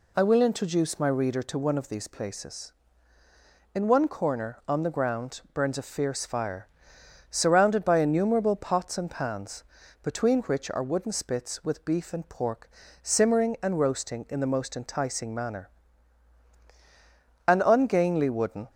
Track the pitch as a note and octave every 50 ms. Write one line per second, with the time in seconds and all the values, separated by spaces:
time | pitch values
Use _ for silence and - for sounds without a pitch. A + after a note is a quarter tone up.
0 | _ _ _ F#3 G3 G3+ A3+ A#3 B3 A#3 A3 - G#3 E3+ E3+ E3+ E3 D3+ - -
1 | D3+ C#3+ C3+ C3 C3+ C3 A#2+ B2+ B2 - - C#3 C#3 D3+ D3 C#3 B2+ - G#2+ G#2+
2 | - - - - A2+ G2+ - - - - - - - - _ _ _ _ _ _
3 | _ _ _ _ _ _ _ _ _ _ _ _ _ _ _ G3 G3+ G#3+ A#3+ C#4
4 | D#4 D4 - - F3+ D3+ C3 A#2 A2+ A2+ A#2 - _ - C#3+ D3+ D#3+ E3+ D#3 C#3+
5 | C3 B2 A#2 A2+ A#2+ B2+ - - - - _ C#3+ C#3 C#3 C3 C#3+ C3 - - -
6 | C#3+ C#3 C3 - - - - A#2+ A2+ G#2 F#2 F#2+ - _ _ _ _ - - -
7 | - - - - - _ - - - E3 E3+ F#3 G3 G#3+ G#3+ G#3+ - F3+ E3+ E3
8 | D#3 D3 D3+ E3+ G3 G#3+ A#3 A#3 G#3 G#3+ G#3 G3+ - - F#3 F3+ F3 - - -
9 | F3 E3+ - - C#3 A#2+ G#2+ G2+ G2 - - - _ _ _ - - - - _
10 | - D3+ - - - A#3 C4 B3+ A#3 - C#3 C#3 - - - - C3 C3 D#3 F#3+
11 | - A3+ G3+ - - - B2+ B2 - - - - - D3+ D3 - _ D#3 D#3+ F3
12 | E3 - - E3+ E3 _ - - B2+ A#2 A2+ _ - _ _ - - - - -
13 | _ - - - G#3+ A3+ A#3 A3+ A3+ A3+ A3+ - - F#3+ F#3 D#3+ D3 C3+ C3+ -
14 | - - A#2+ A#2 A2+ - C#3+ C#3 C3+ C3 C3+ C3 C3 - - C3 B2 - - D3+
15 | C#3 B2+ - - B2 A2+ A2 A#2+ A#2+ A#2 G#2+ F#2+ F2+ _ _ _ _ _ _ _
16 | _ _ _ _ _ _ _ _ _ _ _ _ _ - _ _ _ _ _ _
17 | _ _ _ _ _ _ _ _ _ - F3+ F#3 - - A3+ B3+ C4+ A3+ - F3
18 | F3 F3 F3 D#3+ C#3+ C3+ A#2+ A2+ A2+ G#2 - G2+ A2 - _